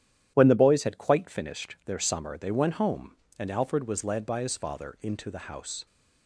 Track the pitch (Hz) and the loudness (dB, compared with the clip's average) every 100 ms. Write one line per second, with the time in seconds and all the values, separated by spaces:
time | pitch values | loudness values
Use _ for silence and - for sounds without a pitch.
0 | _ _ _ - 131 113 135 147 - - | _ _ _ 6 8 10 6 6 0 -6
1 | - 151 - - 76 - - - - 92 | 0 0 0 -8 -8 -10 -14 -14 -8 -4
2 | - 82 76 73 90 113 156 165 214 76 | -4 -4 -8 -8 -4 0 0 0 -2 -2
3 | 64 _ _ - 98 104 131 151 120 101 | -10 _ _ -10 -6 -2 -2 -2 -2 -4
4 | 101 107 107 117 127 - 80 71 71 - | -2 -4 -4 -6 -4 -6 -8 -8 -12 -10
5 | 110 104 104 92 - 69 - - - _ | -8 -6 -8 -12 -12 -14 -12 -14 -16 _
6 | _ _ | _ _